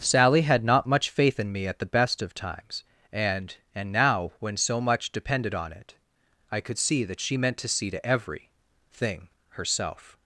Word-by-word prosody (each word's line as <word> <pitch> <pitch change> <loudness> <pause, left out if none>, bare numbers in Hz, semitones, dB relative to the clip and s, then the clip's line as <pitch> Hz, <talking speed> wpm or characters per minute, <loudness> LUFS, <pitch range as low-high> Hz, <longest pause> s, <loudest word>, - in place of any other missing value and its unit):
Sally 130 +5 +7
had 130 -7 +3
not 125 +3 +4
much 140 +2 +2
faith 140 -3 +3
in 105 -2 -3
me 95 -1 -4
at 90 - -5
the - - -5
best 120 +6 +2
of - - -9
times, - - -9 0.3
and 95 -3 -2 0.2
and 100 -1 -7
now 110 -6 +3
when 105 -1 -6
so 120 +2 +2
much 120 -1 0
depended 125 -6 -3
on 80 -4 -5
it, - - -19 0.6
I - - -2
could - - -7
see 145 -6 +2
that 95 -4 -9
she 135 - -1
meant 125 -1 0
to 125 - -6
see 105 -3 0
to 95 - -8
every 125 -3 -2 0.4
thing - - -5 0.2
herself. - - -4
120 Hz, 195 wpm, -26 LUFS, 100-130 Hz, 0.6 s, Sally